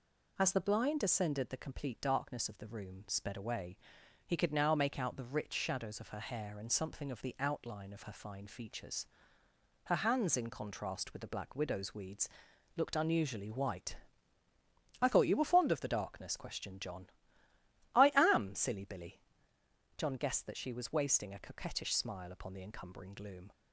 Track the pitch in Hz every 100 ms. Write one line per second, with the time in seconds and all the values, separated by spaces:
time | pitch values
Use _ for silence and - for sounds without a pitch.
0 | _ _ _ - 190 190 202 208 262 311
1 | 294 - 170 135 127 - 143 - 139 117
2 | 139 131 - 120 - 101 107 113 95 95
3 | 101 - 104 101 104 117 90 92 - -
4 | - - - 170 156 147 147 151 143 -
5 | 127 - 120 139 - - - 135 113 107
6 | 104 104 - 117 104 104 113 - 160 -
7 | 143 123 131 - 143 147 120 104 98 101
8 | - 101 107 98 101 - 113 - - -
9 | - _ - _ _ _ _ _ - 165
10 | 202 262 190 139 117 - 104 - 101 95
11 | - - 107 107 90 135 147 104 98 107
12 | 95 101 - - - - _ - 160 156
13 | 160 165 143 117 104 117 135 92 - -
14 | - _ _ _ _ _ _ _ _ -
15 | 254 196 135 214 302 359 302 160 123 113
16 | 92 - 90 - - - 98 95 92 90
17 | 90 _ _ _ _ _ _ _ _ 233
18 | 285 277 349 202 98 - - 101 101 92
19 | 85 - _ _ _ _ _ _ _ -
20 | 151 131 135 - - - 131 120 120 151
21 | 143 - 98 98 - - - - - -
22 | 120 98 90 90 95 95 95 - 90 90
23 | 95 101 104 92 98 _ _